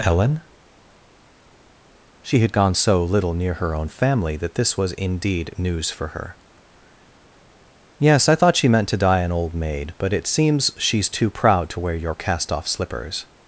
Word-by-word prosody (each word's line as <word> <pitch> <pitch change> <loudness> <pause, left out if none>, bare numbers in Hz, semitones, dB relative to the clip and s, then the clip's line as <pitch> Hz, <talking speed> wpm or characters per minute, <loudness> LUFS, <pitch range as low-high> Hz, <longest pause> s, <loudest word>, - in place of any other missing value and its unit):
Ellen?" 120 - +1 1.8
She - - +1
had 115 0 +1
gone 100 -2 +3
so 90 -1 +3
little 90 -1 0
near 90 +1 -3
her 85 -1 -4
own 80 0 -5
family 110 - -1
that 85 +2 -7
this 120 -2 +1
was 95 -2 -2
indeed 90 -2 -4
news 85 -3 -2
for - - -8
her. - - -12 1.6
"Yes; 150 -2 +5
I 155 - +7
thought 175 +1 +4
she 140 - +4
meant 115 -4 +3
to 110 - -1
die 95 -1 +3
an 90 0 -3
old 85 -1 -3
maid, 80 -1 -6
but 95 +1 -3
it - - -2
seems 150 -2 +3
she's 105 -5 +1
too 115 - -1
proud 100 -6 +2
to - - -8
wear 85 -1 -4
your 80 -1 -5
cast - - -3
off - - -4
slippers." - - -5
95 Hz, 175 wpm, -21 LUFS, 85-115 Hz, 1.8 s, I